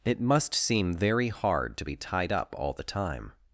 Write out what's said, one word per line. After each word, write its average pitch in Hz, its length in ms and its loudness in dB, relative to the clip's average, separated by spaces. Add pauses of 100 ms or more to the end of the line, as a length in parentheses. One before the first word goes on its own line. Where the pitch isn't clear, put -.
"It 120 160 0
must 135 340 2
seem 98 400 2
very 107 360 2
hard 71 480 0
to - 80 -8
be 71 120 -6
tied 90 360 -2
up - 260 -2
all 69 160 -2
the - 100 -8
time. 69 500 -6 (200)